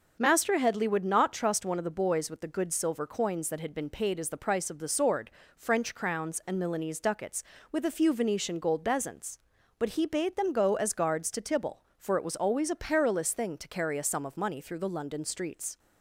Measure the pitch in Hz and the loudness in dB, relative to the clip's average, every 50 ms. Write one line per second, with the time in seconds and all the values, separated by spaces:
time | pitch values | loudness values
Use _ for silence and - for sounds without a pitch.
0 | _ _ _ - 233 269 320 320 - - 403 302 254 233 202 214 226 220 202 202 | _ _ _ 2 4 4 6 4 4 2 2 4 4 4 4 2 2 2 2 2
1 | 185 190 196 214 269 277 - - 247 214 208 - - 185 180 175 170 170 156 190 | 2 4 6 6 4 4 2 0 0 0 0 0 0 0 -2 0 -2 -4 -2 0
2 | 190 185 170 160 156 - 160 - - 160 - 190 185 175 - - - 160 160 - | 2 2 2 2 0 -4 -8 -8 -10 -6 -2 -2 -2 0 -2 0 0 0 0 0
3 | 151 - - - 233 208 185 170 156 - 160 151 165 156 - 160 151 147 - - | -4 -6 0 0 0 0 0 -2 -2 -4 -4 -4 -6 -6 -4 -4 -6 -6 -4 -2
4 | 220 202 185 165 165 - - 143 - - 190 185 - - 170 147 156 147 - - | 0 0 0 -2 -4 -6 -6 -4 0 0 0 0 0 -4 -8 -6 -4 -4 0 2
5 | 285 254 180 127 110 - - - - - _ _ - - 226 233 233 - - - | 4 4 4 2 -2 -8 -18 -20 -20 -20 _ _ 0 2 2 2 2 -2 -6 -4
6 | - 185 170 160 160 160 160 - _ - 185 185 180 170 170 160 160 160 156 - | -2 -2 -2 -2 -4 -4 -6 -6 _ -4 -2 0 0 0 0 -2 -2 -4 -6 -2
7 | - 214 208 - - - - - - - - - - _ - 311 262 330 - - | -2 -2 -2 -2 -8 -8 -8 -10 -10 -10 -20 -20 -14 _ -4 0 0 -2 2 4
8 | 311 320 269 220 233 220 208 196 - - 175 165 160 170 160 156 165 220 254 277 | 4 4 4 4 2 2 2 0 0 -4 -4 0 2 2 2 2 2 0 0 0
9 | - 151 90 - - - - _ _ _ _ _ _ _ _ _ 233 214 - 311 | 0 -4 -8 -10 -12 -14 -14 _ _ _ _ _ _ _ _ _ -4 0 2 0
10 | 330 311 - 302 330 370 370 - 403 381 277 233 196 196 202 - 214 208 - - | 0 2 2 0 0 0 0 0 0 2 4 4 4 4 4 2 0 -2 0 0
11 | 170 160 160 160 165 - - 233 - - 311 277 - 139 - _ _ _ _ _ | 2 2 2 0 -2 -4 -6 -6 -2 0 0 0 0 -4 -8 _ _ _ _ _
12 | - - 190 165 135 165 - - 170 196 233 277 311 302 339 - - - 302 311 | -2 0 0 0 0 -2 -4 0 0 2 2 2 0 -2 -4 -6 -2 0 2 4
13 | 302 240 196 170 160 - - - 233 196 151 - - - - 185 165 160 147 143 | 4 4 2 2 0 -2 -2 -2 -4 -4 -4 -8 -12 -10 -4 -4 -2 -2 -2 -2
14 | 147 - - 151 143 139 - 160 196 208 156 131 - - 175 165 185 196 180 156 | -2 -2 -2 -2 -4 -4 -4 -4 -4 -4 -4 -6 -8 -10 -6 -4 -4 -4 -4 -4
15 | 143 143 151 151 156 - - - 185 160 - _ - - - _ _ _ _ _ | -6 -6 -6 -6 -6 -6 -4 -4 -6 -6 -6 _ -10 -10 -10 _ _ _ _ _